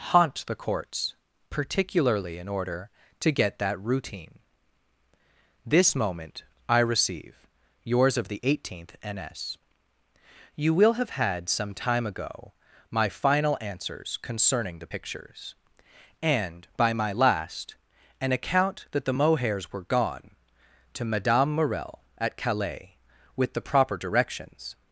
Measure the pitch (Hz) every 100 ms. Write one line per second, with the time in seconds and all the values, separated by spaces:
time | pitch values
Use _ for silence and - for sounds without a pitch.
0 | - 175 160 - - 113 - 92 - -
1 | - - _ _ _ - 139 - 185 175
2 | 131 107 90 82 92 98 92 87 101 _
3 | _ _ 165 139 104 - 98 98 107 131
4 | - 98 80 - _ _ _ _ _ _
5 | _ _ _ _ _ _ 117 156 185 -
6 | 104 85 82 - - _ - 120 117 113
7 | - 85 - - _ _ _ _ 113 123
8 | 131 123 95 104 127 147 - 87 82 -
9 | 107 101 76 - - - _ _ _ _
10 | _ _ _ - - - 151 160 214 226
11 | 254 - 110 90 87 - 104 101 123 120
12 | 113 92 85 - - _ _ - _ 110
13 | 107 - 139 147 151 143 107 90 - -
14 | - - - 113 - 123 101 85 - 98
15 | - - - - - - _ _ _ -
16 | - _ 160 127 92 85 - - 117 113
17 | 107 101 131 87 80 - - - _ _
18 | _ _ 135 127 - 185 190 - - 143
19 | - 131 156 156 120 101 92 98 90 127
20 | 104 67 - _ _ _ _ _ _ -
21 | 117 107 104 117 147 151 147 92 - -
22 | _ _ 113 - 123 107 95 69 - _
23 | _ _ _ - 131 120 - 139 131 95
24 | 92 110 123 - 78 - - - _